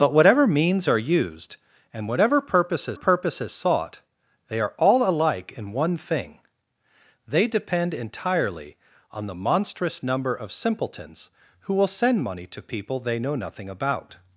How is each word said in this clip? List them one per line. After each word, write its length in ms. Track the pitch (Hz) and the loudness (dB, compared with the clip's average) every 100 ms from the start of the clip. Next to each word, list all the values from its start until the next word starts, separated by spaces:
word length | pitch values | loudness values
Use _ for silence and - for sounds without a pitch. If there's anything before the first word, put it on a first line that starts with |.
But 120 | 143 | 6
whatever 340 | 151 170 262 269 | 6 6 6 4
means 400 | 147 170 190 151 | 4 4 2 2
are 180 | 113 | 0
used, 520 | 120 170 92 80 - - _ _ _ | 2 0 0 -6 -16 -20 _ _ _
and 160 | 113 107 | -8 -4
whatever 320 | 127 226 285 | 2 4 2
purpose 460 | 285 180 175 175 - | 2 0 2 -2 -4
is 120 | |
purpose 440 | 104 - 180 175 - | -2 2 2 0 -4
is 120 | 107 | -8
sought, 500 | - 180 131 82 - _ _ _ _ _ | -2 0 0 -2 -10 _ _ _ _ _
they 120 | 113 | -2
are 140 | 104 - | -2 4
all 240 | 175 254 | 4 6
alike 560 | 208 160 160 98 - - | 2 2 0 0 -8 -10
in 140 | 101 | -6
one 260 | 113 165 170 | -2 -2 -2
thing 440 | - 151 82 76 _ _ _ _ _ _ _ _ - | -2 -4 -4 -16 _ _ _ _ _ _ _ _ -2
they 200 | 147 226 | 0 2
depend 480 | 226 - 175 175 | -2 -2 -2 -2
entirely 840 | 139 110 - 185 180 113 82 76 _ _ _ _ | -4 -8 -6 -2 0 0 -4 -12 _ _ _ _
on 140 | 107 | -8
the 160 | 104 90 | -8 -4
monstrous 600 | 104 175 202 - 175 - | 0 0 0 -4 -6 -4
number 320 | 127 131 131 | -2 -2 -2
of 160 | 120 107 | -6 -6
simpletons 800 | - 233 220 113 - 78 82 - _ _ _ | -4 -4 -2 -6 -8 -14 -14 -18 _ _ _
who 120 | - | -4
will 140 | 196 196 | 0 0
send 340 | - 240 233 | 2 2 2
money 240 | 113 90 | -2 -6
to 160 | 90 - | -10 -14
people 380 | - 110 - 131 | -8 -8 -4 -4
they 200 | 120 117 | -2 -2
know 160 | 127 | -2
nothing 320 | 143 90 - 98 | -4 -6 -10 -12
about. 520 | 95 139 117 - - _ | -4 -2 -2 -6 -20 _